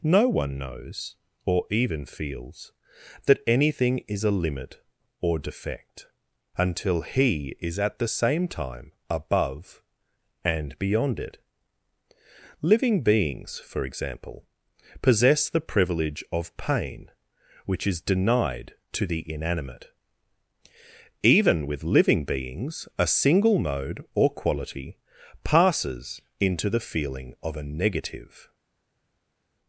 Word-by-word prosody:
No 190 +10 +6
one 70 - -1
knows, 65 -1 -9 0.3
or 90 -1 +2
even 105 -9 0
feels, 70 -5 -9 0.5
that - - +5
anything 130 0 +3
is 105 0 -4
a 105 - +3
limit 80 -9 -3 0.4
or 85 -2 +1
defect, 75 - -10 0.5
until 90 -1 0
he 95 - 0
is 85 +1 -4
at 105 +3 -1
the 120 - 0
same 145 +10 +1
time 65 - -8 0.2
above 75 +7 -2 0.6
and 75 -4 -2
beyond 110 +5 0
it. - - -9 1.2
Living 215 - +4
beings, 105 -9 +1
for - - -5
example, 65 -1 -8 0.6
possess 130 +4 +5
the 165 - +1
privilege 85 - 0
of 85 0 -4
pain - - -3 0.6
which 95 +1 -2
is 90 -4 0
denied 95 - 0 0.2
to 105 - -1
the 80 -2 -3
inanimate: 75 -4 -5 1.4
even 80 -3 +6
with 75 -1 -5
living - - +5
beings, 70 - -5
a - - +4
single 200 +9 +5
mode 70 - -4
or - - +5
quality 65 -1 -5 0.4
passes 65 +1 +2 0.2
into 95 -1 +1
the 115 +2 -1
feeling 65 -4 -5
of 80 -2 -5
a 75 - -6
negative. 80 +5 -4
90 Hz, 110 wpm, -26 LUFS, 75-115 Hz, 1.4 s, No